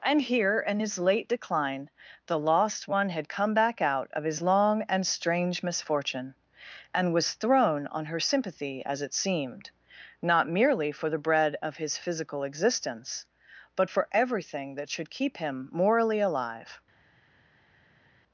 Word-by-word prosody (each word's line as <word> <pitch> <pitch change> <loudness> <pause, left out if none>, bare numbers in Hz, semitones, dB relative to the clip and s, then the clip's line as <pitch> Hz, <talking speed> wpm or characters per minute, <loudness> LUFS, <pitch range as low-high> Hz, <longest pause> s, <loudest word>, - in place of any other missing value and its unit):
And 290 +2 +4
here, 235 -6 +2
in 205 +1 -1
his 215 -1 -2
late 190 +5 +2
decline, 140 - -2 0.4
the 165 -2 0
lost 165 +8 +2
one 200 0 +1
had 155 -4 -5
come 205 +2 0
back 225 +1 +3
out 135 -2 +1
of 155 - -4
his 160 0 -2
long 205 +4 +4
and 190 -1 0
strange 175 +1 0
misfortune, 140 -6 -3 0.6
and 180 -1 +2
was 170 -2 +2
thrown 220 - +3
on 155 0 -6
her 165 +1 -5
sympathy, 155 - -1
as 140 0 -4
it 145 - -6
seemed, 160 -10 -2 0.5
not 170 -2 +4
merely 180 - +3
for 160 +2 -3
the 160 0 -2
bread 155 0 +3
of 155 - -5
his 155 -2 -3
physical 160 -5 -5
existence, 170 - -2 0.5
but 190 -1 +1
for 195 - +1
everything 180 - -1
that 145 0 -7
should 165 -1 -6
keep 275 -4 -3
him 135 -4 -6
morally 215 +4 +3
alive. 120 - -3
170 Hz, 150 wpm, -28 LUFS, 150-205 Hz, 0.6 s, And